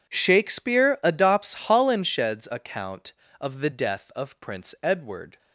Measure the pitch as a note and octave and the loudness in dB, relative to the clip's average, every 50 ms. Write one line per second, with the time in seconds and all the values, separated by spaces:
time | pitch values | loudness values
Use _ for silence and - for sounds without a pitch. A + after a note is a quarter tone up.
0 | _ _ - - - - F#3 F#3+ A3 - - - _ B3 A#3+ B3 C4 C#4 C#4 - | _ _ -2 0 4 6 6 4 4 2 -4 -2 _ 0 2 4 4 2 2 2
1 | - F3 E3+ D3 F#3+ F#3+ G3 G3+ - - - - - - G#3+ A#3+ C4 C4+ B3 G#3 | 0 0 2 4 4 4 4 2 0 -4 -6 -6 2 4 4 4 6 4 2 0
2 | F3+ - - - A#2+ A2 A2 A2 - - A#2 B2 _ - - A2 F#2+ F#2+ F#2+ F#2 | 0 -2 0 0 -2 -2 -2 -6 -8 -10 -10 -12 _ -10 -10 -8 -8 -8 -10 -12
3 | _ - _ _ _ _ _ _ C#3 C#3 C3 C3+ C#3 D3+ B2+ B2+ C3 G#2 G2 G2 | _ -16 _ _ _ _ _ _ -8 -8 -6 -4 -4 -4 -2 -2 -2 -2 -2 -6
4 | - - _ A#2+ C#3 C3 - _ - - G2+ F#2 F#2+ - - _ - E3 G3 F3+ | -8 -14 _ -10 -10 -10 -12 _ -12 -10 -10 -8 -8 -10 -10 _ -2 -2 -2 -2
5 | D3 A2 G2 F2 E2+ - - _ _ _ | -4 -10 -10 -10 -12 -16 -20 _ _ _